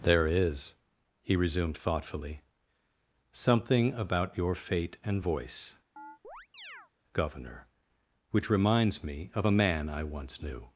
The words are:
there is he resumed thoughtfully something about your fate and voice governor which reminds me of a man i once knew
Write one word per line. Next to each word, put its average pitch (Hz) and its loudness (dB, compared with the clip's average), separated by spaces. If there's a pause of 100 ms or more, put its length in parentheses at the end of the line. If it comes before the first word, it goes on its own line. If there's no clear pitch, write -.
there 82 6
is 82 0 (460)
he - 2
resumed 85 0
thoughtfully 76 -4 (880)
something 120 2
about 92 -2
your 90 0
fate 85 -4
and 101 -2
voice - -4 (1400)
governor 64 -6 (640)
which - 0
reminds 107 4
me 73 -8
of 104 0
a 107 4
man 90 2
i 76 -4
once 73 -8
knew 62 -8 (100)